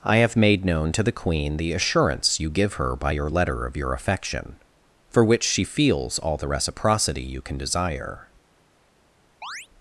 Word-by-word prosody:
I 105 Hz, -, +4 dB
have 115 Hz, +1 st, +4 dB
made 105 Hz, -4 st, +5 dB
known 80 Hz, -3 st, 0 dB
to 110 Hz, -, +1 dB
the 120 Hz, -, +1 dB
queen 75 Hz, -8 st, -3 dB
the 80 Hz, +1 st, -3 dB
assurance -, -, +2 dB
you 80 Hz, -, -4 dB
give 100 Hz, +6 st, 0 dB
her 65 Hz, -1 st, -3 dB
by 70 Hz, -, -3 dB
your 75 Hz, 0 st, -3 dB
letter 75 Hz, -7 st, -1 dB
of -, -, -10 dB
your 70 Hz, -3 st, -3 dB
affection, 65 Hz, -, -5 dB, 0.5 s
for 120 Hz, -, +5 dB
which 115 Hz, +1 st, +4 dB
she 95 Hz, -, +3 dB
feels 120 Hz, -, +1 dB
all -, -, -3 dB
the -, -, -7 dB
reciprocity 110 Hz, -11 st, 0 dB
you 65 Hz, 0 st, -10 dB
can 70 Hz, -, -9 dB
desire. 75 Hz, +2 st, -4 dB
80 Hz, 170 wpm, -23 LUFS, 70-105 Hz, 0.5 s, made